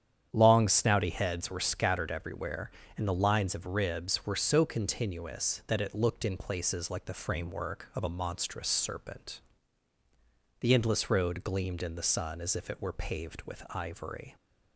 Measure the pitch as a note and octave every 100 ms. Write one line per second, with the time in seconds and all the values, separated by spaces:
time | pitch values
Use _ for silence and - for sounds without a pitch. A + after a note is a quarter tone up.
0 | _ _ _ G#2+ A2 A2+ G#2+ - A2+ G#2
1 | F2+ - F#2+ F2 - F#2 - - F#2+ F2+
2 | E2 D#2+ - - E2+ E2+ - - - -
3 | G2+ F2+ G2+ G#2+ F#2+ F2 F2+ G2 F#2+ E2+
4 | F2+ - - G2 - D3+ D#3 A#2+ G2+ -
5 | A2 F2 E2 - - - - G#2+ G2+ G#2+
6 | A2+ - G#2+ F#2 - F#2 - F2 F2 F#2
7 | - F#2 - F2 E2+ F2+ E2+ - - -
8 | F#2 F2 F2+ F2 - - - - - -
9 | - - - - _ _ _ _ _ _
10 | _ _ _ _ _ _ A#2+ B2+ A2+ G#2
11 | - G#2 F2+ E2+ - F#2+ F#2 F2 F2 E2+
12 | - - D#2+ D#2+ F2 F2 - - F#2+ -
13 | - D#2+ D#2+ - - - - F#2 E2+ E2+
14 | - - - - _ _ _